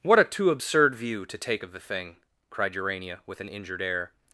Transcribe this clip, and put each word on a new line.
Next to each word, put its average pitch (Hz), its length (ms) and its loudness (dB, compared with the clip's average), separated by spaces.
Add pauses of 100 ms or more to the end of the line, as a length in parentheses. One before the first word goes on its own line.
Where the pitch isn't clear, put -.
'What 208 140 6
a 208 60 8
too - 260 2
absurd 147 460 4
view 113 320 -6
to - 100 -12
take 110 260 -4
of 90 120 -14
the 92 60 -14
thing!' 90 360 -8 (340)
cried 98 240 -2
Urania, 92 520 -6
with 95 160 -12
an 101 80 -10
injured 92 320 -10
air. 90 320 -4 (200)